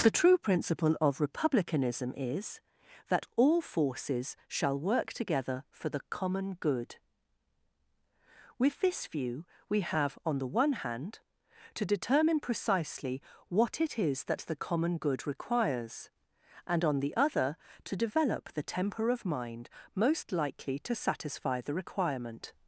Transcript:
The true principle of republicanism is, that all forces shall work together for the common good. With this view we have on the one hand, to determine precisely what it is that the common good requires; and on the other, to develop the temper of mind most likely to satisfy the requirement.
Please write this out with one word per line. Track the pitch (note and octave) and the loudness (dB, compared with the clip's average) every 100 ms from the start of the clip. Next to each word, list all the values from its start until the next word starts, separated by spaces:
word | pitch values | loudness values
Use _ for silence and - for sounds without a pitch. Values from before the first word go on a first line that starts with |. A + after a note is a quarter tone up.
The | A3 - | 4 6
true | F4 F4+ | 6 6
principle | - F3+ - D#3+ D#3 D#3+ | 4 0 2 2 2 4
of | D3+ C#3 | 2 2
republicanism | D3 - - A#3+ F3 D3+ B2+ A#2+ B2+ - | -4 0 2 2 2 0 0 0 -4 -4
is, | B2+ D3+ - - _ _ - - - | -4 -4 -6 -12 _ _ -20 -20 -2
that | F3+ - | -2 0
all | - C4+ A#3+ | 4 4 4
forces | - - C#3+ B2+ - B2 B2+ - _ | 0 0 0 0 -2 -2 -2 -8 _
shall | - D3+ C#3 E3 | -2 0 0 0
work | B3 - | 0 -2
together | - A3+ D3 C3 B2+ - | -8 -2 -2 -2 -6 -8
for | - D3+ | -6 -4
the | C#3 | -4
common | - - F#3 F#3+ F#3+ | -6 -4 -2 -2 -4
good. | F#3 D#3 B2+ - - _ _ _ _ _ _ _ _ _ _ _ _ _ - - _ | -2 0 0 -2 -12 _ _ _ _ _ _ _ _ _ _ _ _ _ -20 -20 _
With | C4+ - | 0 2
this | F#4 - | 0 0
view | - D3+ B2 B2 - - _ | -2 -2 -2 -4 -10 -20 _
we | G#3 | 0
have | E3+ E3 C#3+ - | 2 0 0 -2
on | E3 C#3 | -2 -2
the | C3 | 0
one | F3+ D4+ | 2 2
hand, | A#3+ B2 A#2 F3 - _ _ _ - - | 0 -4 -6 -8 -12 _ _ _ -20 -16
to | - | -6
determine | F#3 G3+ - C#4+ D#4 D#4 | -2 -2 2 4 4 2
precisely | - A#3 - F#3 D3+ - C3 C3 - - _ | 0 -2 0 0 0 -4 -4 -6 -8 -20 _
what | F3 A#3 - | 2 2 2
it | D#4 - | -2 0
is | E3 C3 | 0 0
that | - - - | -2 -4 -4
the | |
common | D#3 - E3+ E3+ E3+ | -6 -2 0 0 0
good | D3+ C3 - | 0 0 -2
requires; | C3+ - A#3+ F#3+ B2 A#2 - - _ _ _ _ - | -6 -2 0 2 0 -4 -10 -12 _ _ _ _ -18
and | - E3+ | -2 0
on | E3+ C#3 | 2 0
the | C#3+ - | 0 2
other, | D4 E3 C3 D3+ - - | 2 2 0 -2 -16 -18
to | - F#3 | -8 -4
develop | A3 D#4 D4 - - | 0 2 2 -2 -4
the | - | -8
temper | - - G3 - A3+ | -4 -2 -2 0 -2
of | B3 | 0
mind | F3+ C#3 A#2+ A#2 A#2+ - - | -2 -2 -4 -8 -12 -18 -8
most | - A#3 D#4+ - | 2 2 2 -2
likely | F3 D3 - - C#3 | -2 -2 -4 -6 -4
to | - | -4
satisfy | A#3+ - D#3+ D3 - C#3+ B2+ | -2 0 -2 -6 -4 -2 -2
the | B2 | -2
requirement. | D#3+ F3+ - F3 C3 A#2+ A2+ - _ | -6 -4 -2 -2 -2 -6 -8 -14 _